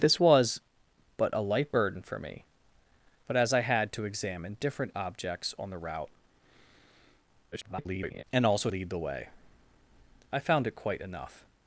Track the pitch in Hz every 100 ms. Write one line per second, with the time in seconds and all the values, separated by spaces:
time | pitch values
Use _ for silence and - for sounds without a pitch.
0 | 151 - 175 143 120 - _ _ _ _
1 | _ - 113 107 101 110 147 123 101 87
2 | - - 78 50 _ _ _ _ _ _
3 | _ _ - 127 120 127 120 117 107 -
4 | 104 101 101 90 85 107 143 - 123 -
5 | 92 - 92 87 - - 101 92 82 80
6 | 69 - _ _ _ - - - - _
7 | _ _ _ _ _ - - - - 92
8 | - - - 127 117 104 120 95 90 90
9 | 76 67 - - - - _ _ _ _
10 | - _ _ 139 - 156 113 - 107 95
11 | 95 87 67 - _ _